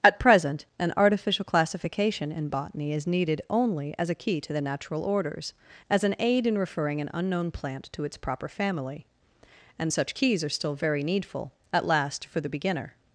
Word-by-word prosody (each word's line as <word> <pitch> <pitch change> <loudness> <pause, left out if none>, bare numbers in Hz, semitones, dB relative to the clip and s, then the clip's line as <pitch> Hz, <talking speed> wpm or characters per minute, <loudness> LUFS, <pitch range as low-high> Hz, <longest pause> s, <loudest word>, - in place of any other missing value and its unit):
At 205 0 +10
present 155 - +6
an 175 -1 0
artificial 200 -1 +4
classification 170 0 +1
in 155 -2 -4
botany 145 +2 -4
is 150 -1 -3
needed 175 -3 +1
only 200 -11 +1
as 170 0 0
a 175 - 0
key 165 -1 -2
to 150 - -7
the 150 - -1
natural 140 +3 -4
orders, 200 0 -2 0.4
as 200 0 +4
an 200 0 +3
aid 240 +1 +3
in 220 -2 +2
referring 155 -6 -2
an 145 -1 -5
unknown 175 -1 -1
plant 135 -4 -8
to 150 - -5
its 145 - -7
proper 130 -1 -5
family; 160 -7 -4 0.7
and 160 -1 -1
such - - 0
keys 230 - +2
are 150 - -2
still 150 +1 -1
very 145 0 0
needful, 175 -4 -3 0.2
at 175 - +2
last 145 -3 +1
for 165 - -4
the 145 - -5
beginner. 165 +5 -3
165 Hz, 185 wpm, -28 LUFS, 150-200 Hz, 0.7 s, At